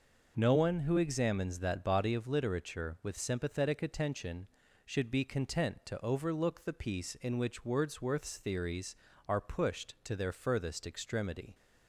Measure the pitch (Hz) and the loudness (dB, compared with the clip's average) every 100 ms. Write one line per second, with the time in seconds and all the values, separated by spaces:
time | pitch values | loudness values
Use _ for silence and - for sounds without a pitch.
0 | _ _ _ - 117 139 165 175 147 170 | _ _ _ 2 6 6 6 2 2 2
1 | 160 131 117 98 92 87 92 90 95 95 | 2 2 4 4 0 0 0 0 4 4
2 | 104 117 117 147 123 87 - 90 82 80 | 4 0 0 0 2 -2 -2 -4 -4 -4
3 | 104 - - 123 143 - 143 147 160 - | -6 -4 -2 -2 -2 0 0 0 -4 -2
4 | 151 139 90 85 95 _ _ _ - - | -2 -2 -6 -6 -10 _ _ _ -4 -2
5 | 120 131 135 139 127 170 135 - - 110 | 2 0 2 -2 0 0 0 -2 -8 -4
6 | 113 135 160 156 165 - - 151 120 92 | 0 0 0 0 0 0 -8 -4 -2 -2
7 | 87 - 123 120 123 - 117 127 151 - | -4 -6 -2 0 0 -2 0 0 0 -2
8 | 123 147 - - 104 92 87 87 95 - | -2 -2 -4 -6 -2 0 0 -2 -6 -14
9 | - - - 101 - - 143 - - - | -20 -18 -2 -2 0 0 0 0 -14 -16
10 | - 98 92 - - 120 85 - 87 - | -6 -2 -2 -2 0 0 0 -6 -10 -10
11 | - 117 98 80 - - _ _ | -4 -2 -2 -4 -10 -18 _ _